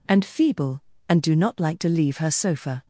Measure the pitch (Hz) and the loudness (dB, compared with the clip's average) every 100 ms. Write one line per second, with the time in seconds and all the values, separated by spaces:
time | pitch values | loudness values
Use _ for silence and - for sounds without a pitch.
0 | - 196 - - 320 220 139 131 - - | 2 2 2 0 0 0 -4 -6 -14 -20
1 | - 170 160 156 180 - 160 165 170 165 | 0 2 4 2 2 0 -4 -2 -2 0
2 | 147 135 160 147 202 151 139 131 | 0 -2 -4 -2 -2 -4 -6 -10